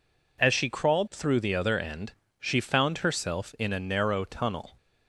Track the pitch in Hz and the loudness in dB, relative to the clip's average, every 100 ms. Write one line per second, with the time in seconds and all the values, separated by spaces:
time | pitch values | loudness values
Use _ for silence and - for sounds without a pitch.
0 | _ _ _ - 131 - 127 - 151 160 | _ _ _ 2 2 2 -2 0 2 2
1 | 214 - 151 127 107 92 98 110 80 76 | 0 -2 2 2 2 2 2 0 -2 -6
2 | 104 - _ _ - 127 - 135 143 165 | -10 -12 _ _ -2 -2 2 2 2 0
3 | 175 - - 85 - - 107 95 92 98 | -2 -2 -4 -4 -6 -6 -4 -2 -2 0
4 | 107 98 95 - 120 87 - - _ _ | 2 0 -4 -4 -4 -4 -10 -20 _ _